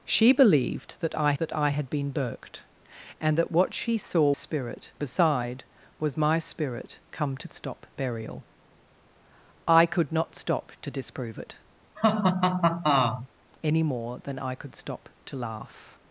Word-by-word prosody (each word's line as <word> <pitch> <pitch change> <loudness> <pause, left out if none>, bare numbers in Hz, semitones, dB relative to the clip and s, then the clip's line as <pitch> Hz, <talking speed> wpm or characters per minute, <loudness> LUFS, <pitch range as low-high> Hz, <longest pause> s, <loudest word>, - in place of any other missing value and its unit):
She 230 +3 +7
believed 220 - +4
that 165 - -2
I 150 -2 +3
that 165 - -3
I 150 -1 +1
had 145 -2 -3
been 140 -2 -2
burked, 130 -3 -6 0.6
and 155 0 +1
that 170 - +1
what 175 +3 +3
she 230 -1 0
saw 160 -7 +3
spirit 140 -3 -3
beside 135 -4 +1 0.3
was 150 -2 -2
my 155 +1 +3
spirit 145 -6 -4
come 140 -4 -3
to - - -8
stop - - -6
burial. 120 -4 -5 1.2
I 165 0 +8
could 170 0 -1
not 160 0 -1
stop - - -3
to - - -6
disprove 125 -4 -6
it, - - -11 2.0
any 160 +1 +2
more 125 -4 -3
than 140 -1 -7
I 130 -1 -4
could 140 0 -13
stop - - -6 0.2
to - - -8
laugh. 115 -4 -9
145 Hz, 140 wpm, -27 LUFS, 130-160 Hz, 2.0 s, I